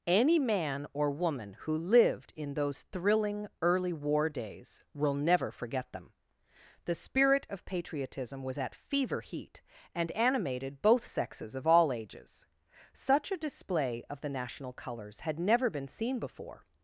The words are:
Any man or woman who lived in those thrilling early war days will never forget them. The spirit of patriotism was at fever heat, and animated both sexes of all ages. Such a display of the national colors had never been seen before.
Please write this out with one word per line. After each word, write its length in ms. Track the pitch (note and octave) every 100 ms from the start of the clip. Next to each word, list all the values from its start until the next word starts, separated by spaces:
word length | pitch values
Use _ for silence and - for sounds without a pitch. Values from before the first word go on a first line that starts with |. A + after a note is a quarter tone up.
| -
Any 320 | F#3+ C4+ E4
man 480 | B3+ G3+ D3+ C#3 C#3+
or 180 | C#3+ D3
woman 420 | C#3+ E3+ C#3 G2+ G2
who 180 | - D#3
lived 560 | E3+ A#3+ F#3+ A2 -
in 200 | - C#3+
those 260 | C#3+ C#3+ C#3+
thrilling 640 | - F3+ F#3+ A3 G#3 G#3 G#3 _
early 320 | E3+ F3+ F3+
war 360 | D#3+ D3 D3+ D#3
days 560 | C3+ G#2+ F2 - - _
will 180 | C#3+ C#3+
never 380 | C#3+ D3+ F3 A#2+
forget 420 | - A#2 C3 -
them. 200 | F#2 E2 _ _ _ _ _ - -
The 100 | -
spirit 500 | E3+ - C4+ C4+ C#4 -
of 140 | F3+
patriotism 760 | - F#3 - D3+ C3 - A#2+ C3+
was 140 | C3 C3
at 160 | C3
fever 480 | - _ C#4 A#3 C3
heat, 400 | - D#3 F#2+ - _ - -
and 180 | F3 E3
animated 680 | - A#3+ C4+ D#3+ B2+ C3+ C#3+
both 260 | G#3 A#3+ -
sexes 480 | - A#2 - A2
of 140 | C3 D3
all 240 | E3+ D#3+
ages. 560 | A#2+ G#2+ - B1+ - - _ _ - -
Such 360 | - - C#4+ -
a 60 | F4+
display 680 | D#4 - - F3 C3+ A#2+ -
of 140 | C#3+
the 80 | D3
national 420 | C#3 B2 - C3
colors 480 | - - A#2+ G#2 -
had 160 | D#3+ D3+
never 320 | F3+ A#3 B3
been 180 | D3+ C3+
seen 300 | - A#3 C4
before. 460 | D3+ - E2+ A1 _ _